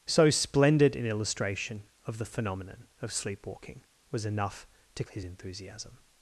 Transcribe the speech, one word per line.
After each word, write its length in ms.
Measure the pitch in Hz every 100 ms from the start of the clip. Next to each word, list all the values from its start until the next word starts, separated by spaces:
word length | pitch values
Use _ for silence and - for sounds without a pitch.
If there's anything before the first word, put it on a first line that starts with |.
So 240 | - - 156
splendid 640 | - - 139 139 151 143
an 100 | 131
illustration 760 | 117 107 104 - 101 98 - 107 101 _
of 120 | - 110
the 80 |
phenomenon 640 | 110 - 110 95 92 - - _
of 120 | 110
sleepwalking 720 | - 107 98 - 98 - 135 _ _ _
was 140 | 123
enough 420 | 107 104 101 - - _ _
to 80 | -
his 200 | 120 110
enthusiasm. 760 | 90 90 95 92 92 104 - - _ _